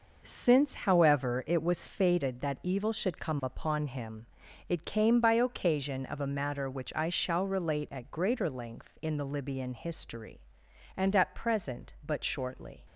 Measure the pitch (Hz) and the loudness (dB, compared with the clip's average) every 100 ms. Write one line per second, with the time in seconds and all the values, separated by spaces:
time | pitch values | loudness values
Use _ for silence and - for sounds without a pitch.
0 | - - - - - 254 294 - - 180 | -20 -18 -6 0 6 6 6 0 4 6
1 | 160 147 127 123 - 170 165 175 - - | 8 6 2 -2 0 0 2 0 -2 0
2 | 185 175 135 123 143 139 180 190 214 220 | 2 4 0 -2 -4 -2 -2 0 0 -2
3 | 196 - - 147 131 - 156 151 147 127 | -4 -4 -4 -2 -2 -4 -2 -2 -2 -4
4 | 113 110 - - - - - 175 - 214 | -8 -10 -14 -20 -20 -20 -4 -4 -2 2
5 | 220 240 226 226 247 - 180 151 139 135 | 4 6 4 4 2 2 2 2 -2 -4
6 | 135 139 139 143 143 143 135 131 - - | -6 -4 -2 -2 -2 -4 -4 -6 -6 -2
7 | 165 - - 175 190 190 165 151 147 135 | -2 -2 -2 0 0 0 0 -2 -2 -8
8 | 120 - 190 247 180 127 117 120 - - | -8 -2 0 0 -2 -4 -8 -10 -16 -6
9 | 156 151 139 143 135 131 127 123 170 160 | -4 -2 -2 -2 -2 -4 -4 -4 -6 -6
10 | - 117 107 - - - - - - - | -8 -10 -10 -16 -20 -20 -20 -20 -14 -2
11 | 190 190 - - 233 220 - 120 - - | 2 4 2 0 0 0 -2 -8 -10 -12
12 | 143 151 - - 127 131 117 127 - | -6 -4 -2 -4 -6 -6 -14 -14 -20